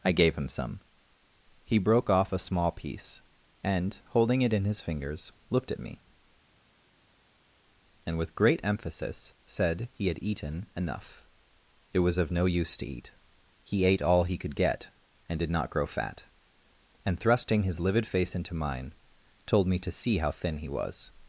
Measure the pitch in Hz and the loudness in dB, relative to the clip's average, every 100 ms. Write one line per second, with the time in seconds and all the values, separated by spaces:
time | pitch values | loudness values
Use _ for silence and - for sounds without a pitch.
0 | 92 87 82 78 69 - 62 - _ _ | 2 4 4 2 -6 -4 -6 -8 _ _
1 | _ _ _ _ _ _ - 113 95 117 | _ _ _ _ _ _ 0 2 4 2
2 | - 92 95 92 - 90 85 - 73 - | 4 2 2 -2 -2 0 0 -2 -10 -10
3 | - - _ _ _ _ 95 92 92 - | -12 -14 _ _ _ _ -2 -2 -2 -6
4 | - 120 113 127 123 107 98 107 - 76 | -2 2 2 2 2 2 0 -2 -4 -4
5 | 69 76 - _ _ 127 - - - - | -6 -8 -12 _ _ -2 -2 -8 -8 -14
6 | _ _ _ _ _ _ _ _ _ _ | _ _ _ _ _ _ _ _ _ _
7 | _ _ _ _ _ _ _ _ _ _ | _ _ _ _ _ _ _ _ _ _
8 | - 82 82 - 110 165 101 104 82 - | -6 -4 -4 2 2 4 -2 -4 -4 -6
9 | - - - _ - - 87 85 117 - | -4 -4 -4 _ -12 0 0 0 -6 -2
10 | 95 82 104 104 73 80 - - 87 - | -2 -2 -4 -4 -4 -8 -8 -6 -4 -6
11 | - - - _ _ _ _ _ _ 92 | -12 -20 -20 _ _ _ _ _ _ 2
12 | 90 85 80 87 92 87 82 - 58 62 | 4 2 0 2 2 2 0 -4 -6 -10
13 | - - _ _ _ _ - 98 92 95 | -14 -20 _ _ _ _ -4 2 4 4
14 | 73 90 87 90 - 71 87 - - _ | 4 4 4 -2 -4 0 0 0 -8 _
15 | _ _ - 82 78 82 67 80 71 - | _ _ -6 -2 0 0 0 -2 -2 -2
16 | 53 - - _ _ _ _ _ _ _ | -6 -10 -20 _ _ _ _ _ _ _
17 | 101 90 117 120 - 110 95 82 90 104 | -4 0 2 4 4 2 2 0 2 2
18 | 110 92 90 87 82 82 73 65 65 - | 2 0 0 -2 -4 -4 -4 -4 -10 -14
19 | _ _ _ _ - 107 92 90 92 - | _ _ _ _ 2 4 4 0 0 0
20 | 123 95 76 - 85 76 71 67 50 - | 0 0 0 -2 -4 -4 -6 -6 -4 -6
21 | - - | -10 -14